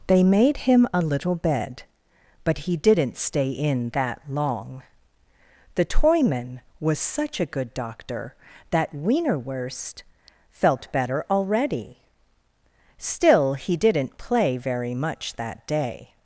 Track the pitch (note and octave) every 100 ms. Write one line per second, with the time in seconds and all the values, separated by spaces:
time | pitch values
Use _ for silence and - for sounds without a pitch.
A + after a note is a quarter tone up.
0 | - F#3 F#3 G3 C4 C#4+ - B3 A#3+ F#3
1 | D#3+ C#3 F3 F3 E3 C3 - B2+ - _
2 | _ _ _ _ - D#3 - E3+ G#3+ G3+
3 | C3 - - D3+ C3+ C3+ D3 B2+ A#2+ C#3
4 | B2+ - D3 C#3 D3 A2+ A#2+ C3 - _
5 | _ _ _ _ _ _ _ - E3+ -
6 | D4+ E4+ B3 B2+ B2 B2 _ _ D#3 D3+
7 | - - D4+ - D#3+ C#3 A#2+ - A2+ A2
8 | - A#2 A2+ _ - - _ E3 D#3+ C#3+
9 | E3 D4 E4 D3+ B2+ C3 B2+ - - -
10 | - _ _ _ _ _ F3+ C3+ - C#3
11 | B2 C#3 - G3 F#3+ G#3+ C#4 C#3+ G#2+ -
12 | _ _ _ _ _ _ _ _ _ _
13 | - - E4+ G#3 C3+ C3+ - E3+ A3 E3
14 | C3 - - A#3+ E3 B2+ B2+ B2 A#2+ B2
15 | D#3 C#3 - - A#2 - - D3+ B2+ -
16 | - _